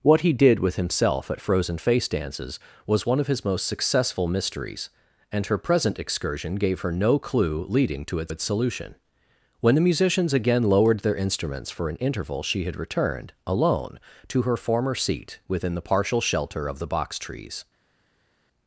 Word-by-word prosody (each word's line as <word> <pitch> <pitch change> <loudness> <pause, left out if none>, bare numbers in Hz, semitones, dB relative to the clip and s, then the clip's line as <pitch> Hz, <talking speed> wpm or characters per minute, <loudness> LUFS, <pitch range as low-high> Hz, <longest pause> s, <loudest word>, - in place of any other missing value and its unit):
What 155 +3 +7
he 170 -1 +4
did 125 -4 +6
with 95 0 -1
himself 90 -6 +1
at - - -5
frozen 90 -4 0
face 120 +8 +2
dances 65 -1 -6 0.3
was 105 0 +2
one 125 +3 +2
of 145 - 0
his 135 -6 -1
most 95 -2 +1
successful 125 -8 +1
mysteries, 95 +3 -3 0.4
and 105 -1 -2
her 105 -1 0
present 170 - +1
excursion 80 +5 -3
gave 95 -2 0
her 90 - -2
no 105 +11 +3
clue 85 - -1
leading 110 - 0
to 90 - -4
its 80 0 -5
its 80 -1 -4
solution. 115 +6 -2 0.6
When 120 +4 +5
the - - +4
musicians 180 -1 +3
again 120 -2 +3
lowered 105 +2 +5
their 105 -1 +1
instruments 85 -9 -2
for 85 -2 -4
an 80 - -7
interval 135 +2 -3
she - - -1
had - - -5
returned, - - -3
alone, - - 0 0.3
to 125 - +1
her 120 -1 0
former 120 +3 -1
seat - - -2
within 90 -1 -3
the 85 - -5
partial 100 +6 +1
shelter 75 -9 -1
of 70 -1 -7
the - - -6
box - - -3
trees. - - -9
105 Hz, 175 wpm, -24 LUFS, 90-125 Hz, 0.6 s, What